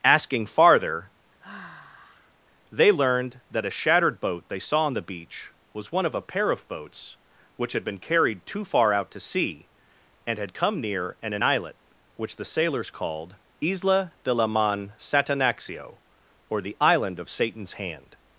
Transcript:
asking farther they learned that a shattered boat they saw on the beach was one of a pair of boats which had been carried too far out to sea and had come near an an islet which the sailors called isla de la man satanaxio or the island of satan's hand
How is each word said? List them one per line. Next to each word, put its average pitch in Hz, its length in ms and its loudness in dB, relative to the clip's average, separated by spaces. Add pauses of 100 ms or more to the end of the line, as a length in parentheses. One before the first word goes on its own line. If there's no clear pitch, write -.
asking 131 440 4
farther 95 640 4 (1600)
they 151 180 6
learned 127 600 2
that 110 160 -2
a 98 40 -2
shattered 160 520 2
boat 90 260 -4
they 95 120 -6
saw 156 260 0
on 139 80 -2
the 104 80 -2
beach 85 500 -14 (220)
was 107 180 -10
one 180 140 0
of 131 80 -2
a 101 80 -2
pair 202 280 -2
of 120 180 -2
boats - 500 -12 (400)
which 120 160 -4
had 107 100 -2
been 101 140 -6
carried 135 480 0
too 208 180 -8
far 113 300 4
out 101 180 0
to 101 80 -14
sea 143 480 -4 (580)
and 113 120 -4
had 101 160 -6
come 196 260 -2
near 95 420 -4
an 107 120 -6
an 104 100 0
islet 131 340 0 (380)
which 110 220 -8
the 104 80 -8
sailors 151 480 -2
called 82 420 -6 (260)
isla 190 520 0 (100)
de 131 100 0
la 117 140 2
man 104 520 0
satanaxio 131 1000 -2 (500)
or 107 140 -2
the 101 180 -8
island 131 380 2
of 87 100 -10
satan's 113 440 -4
hand 80 440 -12 (240)